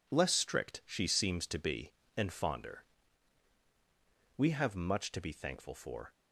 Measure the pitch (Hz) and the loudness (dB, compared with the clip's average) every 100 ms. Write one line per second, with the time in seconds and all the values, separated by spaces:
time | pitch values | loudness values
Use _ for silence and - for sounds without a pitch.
0 | _ 143 185 - - - - - - - | _ 4 6 4 2 0 -2 -10 -8 -2
1 | 87 - 98 87 - 82 80 62 - _ | 2 2 2 0 -2 -2 -2 -2 -6 _
2 | _ - 98 - 82 64 - - _ _ | _ -2 -2 0 0 0 -8 -14 _ _
3 | _ _ _ _ _ _ _ _ _ _ | _ _ _ _ _ _ _ _ _ _
4 | _ _ _ - 151 147 135 95 87 101 | _ _ _ 2 2 4 0 0 0 0
5 | - 98 85 76 69 65 - - - 58 | -2 -6 -6 -6 -8 -8 -10 -10 -8 -10
6 | 57 _ _ | -10 _ _